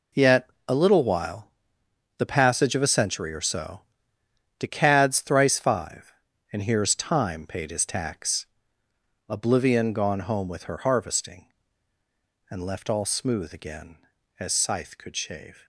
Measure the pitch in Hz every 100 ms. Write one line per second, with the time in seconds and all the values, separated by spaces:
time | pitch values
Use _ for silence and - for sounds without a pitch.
0 | _ - 131 127 - _ - 131 185 196
1 | 117 87 85 95 - _ _ _ _ _
2 | _ _ 127 - 127 123 135 135 139 -
3 | 101 - 80 80 - 90 80 90 _ _
4 | _ _ _ _ _ _ 117 - 151 143
5 | 139 - - 139 139 - - 101 78 -
6 | - _ _ _ _ 107 101 110 101 -
7 | - 160 104 80 78 92 78 82 - 98
8 | 80 - - - - _ _ _ _ _
9 | _ _ - 104 117 127 131 120 113 110
10 | 101 98 95 107 92 85 - 87 131 123
11 | - - - 90 _ _ _ _ _ _
12 | _ _ _ _ _ 101 90 95 - 107
13 | 101 - 131 113 82 95 - 76 78 -
14 | _ _ _ _ 92 - - 95 - -
15 | - - - 85 - -